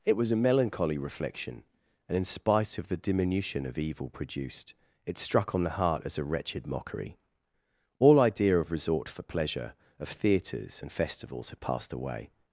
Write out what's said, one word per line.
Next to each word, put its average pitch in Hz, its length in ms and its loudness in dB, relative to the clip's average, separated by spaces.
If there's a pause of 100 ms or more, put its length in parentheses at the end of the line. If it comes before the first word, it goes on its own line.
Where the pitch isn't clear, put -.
It 110 140 2
was 113 140 0
a 117 140 4
melancholy 110 520 2
reflection; 69 640 -6 (460)
and 87 80 0
in 92 80 0
spite - 540 2
of 85 80 -8
the 90 100 -2
diminution 92 680 0
of 64 100 -6
evil 76 320 -4
produced, - 640 -8 (320)
it 98 140 -6
struck - 340 2
on 92 100 2
the 80 140 -2
heart 87 280 2
as - 120 -4
a 78 60 -2
wretched 71 420 -4
mockery. - 520 -8 (840)
All 143 200 10
idea 104 380 4
of 80 140 0
resort 80 360 0
for - 140 -12
pleasure, 69 540 -4 (240)
of - 100 -8
theatres 85 720 0
and - 140 -10
festivals 69 560 -4
had - 100 -14
passed - 320 -4
away. 62 400 -8 (220)